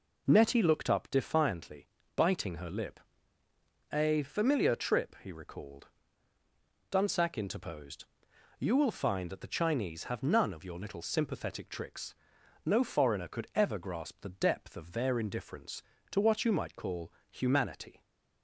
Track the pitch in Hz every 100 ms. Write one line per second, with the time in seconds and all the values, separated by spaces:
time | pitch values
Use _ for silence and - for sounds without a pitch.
0 | _ _ - 185 226 233 180 151 - 101
1 | - 135 - 156 143 85 - 73 _ _
2 | _ - 170 190 101 82 87 98 95 -
3 | _ _ _ _ _ _ _ _ _ 151
4 | 156 156 139 - 233 285 151 120 - 190
5 | 90 - 98 80 78 - 71 69 - _
6 | _ _ _ _ _ _ _ _ _ 190
7 | 202 - 170 - 98 92 90 78 71 -
8 | - _ _ _ _ _ 147 262 277 -
9 | 123 95 90 92 - - 165 143 92 80
10 | - 123 131 220 139 80 90 85 104 85
11 | - - 151 123 104 - - - 78 -
12 | - - _ _ _ _ - 214 262 -
13 | 127 101 85 - 110 - 190 101 92 85
14 | 78 - 98 92 180 - - 87 85 117
15 | 131 123 107 110 - 73 69 - _ _
16 | _ - 214 - 226 180 85 - 101 87
17 | 82 _ _ - 127 139 104 71 - -
18 | _ _ _ _